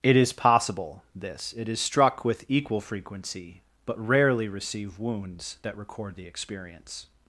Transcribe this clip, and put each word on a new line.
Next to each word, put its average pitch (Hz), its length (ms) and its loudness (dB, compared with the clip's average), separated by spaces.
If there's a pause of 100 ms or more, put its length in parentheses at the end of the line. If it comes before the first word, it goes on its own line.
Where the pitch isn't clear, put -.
It 127 120 8
is 127 180 6
possible 98 680 2 (120)
this 92 400 -10
it 113 140 -6
is 113 100 -4
struck - 460 4
with 117 220 0
equal 131 340 0
frequency 92 800 -10 (240)
but 113 140 -4
rarely 123 480 4
receive 101 520 -8
wounds 101 640 -8
that 104 140 -8
record 101 400 -10
the 92 100 -14
experience. 87 800 -12 (220)